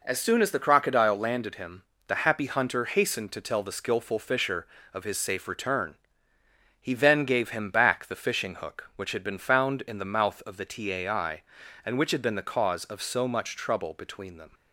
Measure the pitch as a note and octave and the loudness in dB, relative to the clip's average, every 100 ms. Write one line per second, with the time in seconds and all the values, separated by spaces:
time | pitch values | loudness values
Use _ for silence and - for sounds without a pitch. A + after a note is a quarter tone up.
0 | - B2+ - A#3 G3 E3 - C#3+ C#3+ B2 | -2 -2 2 4 4 2 6 6 6 4
1 | A2 G2+ A2+ B2 A2 - F2 F2+ _ _ | 4 4 0 -2 -4 -8 -12 -14 _ _
2 | - - D#3+ D3+ C#3 - B2+ B2 A#2+ - | -6 0 2 2 0 0 0 -2 0 2
3 | G3+ - G#2+ A2 - A2 G2 - - A#2 | 2 -2 -6 -10 -2 -2 -2 -6 0 0
4 | - A2 - B2+ - F2+ - - - F#2+ | 0 -4 -2 -2 0 -4 -6 -20 -12 -8
5 | G#2 F#2+ - F#2+ - F2+ B2+ C3+ E2+ C#2+ | -4 -4 -2 -2 -4 -6 -2 -2 -2 -10
6 | _ _ _ _ _ _ _ _ - A#2+ | _ _ _ _ _ _ _ _ -6 4
7 | C#3+ D3 C3+ B2 A2+ A#2 G2+ A2 A#2+ - | 6 6 4 2 0 -4 0 6 6 4
8 | - A2+ - A#2+ G2 E2+ D2+ - - - | -6 -4 -2 -2 -4 -8 -10 -10 -16 -10
9 | G2 G#2+ F#2+ G2 - C3 C3+ C3+ - G#2 | -6 -6 -6 -8 2 4 4 -4 -8 -8
10 | G2 A2 G#2 - - F#2+ F#2+ - G2+ F#2 | -4 2 0 0 -14 -10 -10 -6 -4 -4
11 | F#2 G#2+ E2 D#2 _ - - - - B2+ | -2 -2 -4 -8 _ -20 -20 -10 -4 0
12 | D#3+ D3 A#2+ G2+ - B2+ G2+ E2+ - G#2 | 0 0 0 -2 -4 0 0 0 -6 -10
13 | - B2 B2+ A#2+ - - - A2 E2+ D#2+ | -4 -2 0 -2 -4 -8 -2 -2 -2 -10
14 | - - F#2+ E2+ D#2 _ _ | -14 -12 -12 -14 -20 _ _